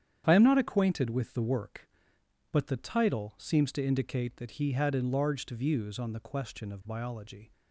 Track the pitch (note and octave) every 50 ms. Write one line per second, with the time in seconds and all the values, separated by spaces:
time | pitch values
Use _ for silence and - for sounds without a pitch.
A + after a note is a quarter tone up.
0 | _ _ _ _ - D#3+ E3+ G3 A3+ C4 C#4 C4+ B3+ - - G3+ F#3+ F#3+ E3+ -
1 | C3+ A2+ A2+ B2+ A#2 - - B2 A2+ A2+ C3 A2+ G2+ - _ - - _ _ _
2 | _ _ _ _ _ _ _ _ _ _ - D3+ - - C#3 A2+ - - - A#3
3 | A#3 G3+ C#3 A2 G#2 G#2 _ _ - - - D3+ D3 C3+ - D3+ C3+ C3+ C3+ C3
4 | B2+ - - B2+ B2 A#2+ - - B2 A#2 - - D3 C#3+ B2+ C3+ D3 D3 C#3 C3
5 | B2+ B2 B2+ C#3 C#3+ D3 D3 B2+ - - B2+ A2 B2+ D3+ D#3+ B2 G#2 G#2 G2+ -
6 | B2 A2+ A2 A2+ _ - - C#3 B2+ - - - G#2+ G2+ G2+ G2 - G#2+ A2 A2+
7 | A#2+ B2 A#2+ A2 G#2 - - G2+ A2 - _ _ _ _